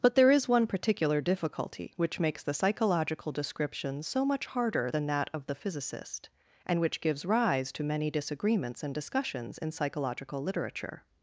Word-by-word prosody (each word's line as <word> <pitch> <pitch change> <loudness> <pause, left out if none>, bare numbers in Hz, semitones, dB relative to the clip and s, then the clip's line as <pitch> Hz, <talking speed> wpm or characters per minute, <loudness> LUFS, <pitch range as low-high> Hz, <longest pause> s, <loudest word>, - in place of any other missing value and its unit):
But 245 0 +6
there 260 0 +10
is 280 -3 +5
one 240 -1 +6
particular 180 -8 +1
difficulty 175 -2 -2
which 170 -1 -1
makes 155 -3 0
the 145 - -2
psychological 180 -5 +1
description 145 -1 -3
so 265 - 0
much 275 -1 0
harder 230 - 0
than 150 +3 -1
that 145 -1 0
of 150 -3 -6
the 140 - -3
physicist, 150 -5 -6 0.4
and 175 -1 +1
which 165 -1 0
gives 155 0 0
rise 195 - +2
to 150 - -5
many 150 +1 0
disagreements 150 - -1
and 140 - -4
discussions 150 - -3
in 155 0 -4
psychological 140 -2 -3
literature. 190 +7 -4
155 Hz, 165 wpm, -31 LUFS, 145-210 Hz, 0.4 s, there